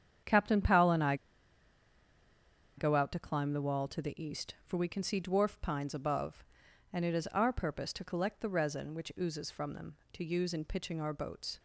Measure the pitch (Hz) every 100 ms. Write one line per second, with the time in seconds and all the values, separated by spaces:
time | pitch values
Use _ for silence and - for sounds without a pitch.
0 | _ _ - 208 - 208 190 185 175 165
1 | 143 139 _ _ _ _ _ _ _ _
2 | _ _ _ _ _ _ _ - 156 147
3 | 143 175 - 147 143 147 143 139 139 -
4 | 147 - 151 147 - - - 175 175 196
5 | 185 196 180 190 208 - - 147 143 143
6 | 147 139 147 - - - - - _ 180
7 | 170 165 160 196 240 240 160 - 139 -
8 | 190 175 196 - 214 180 151 143 135 160
9 | 160 - 180 151 151 - 147 - 160 151
10 | _ - 165 175 180 165 156 185 - 165
11 | 151 147 151 85 - -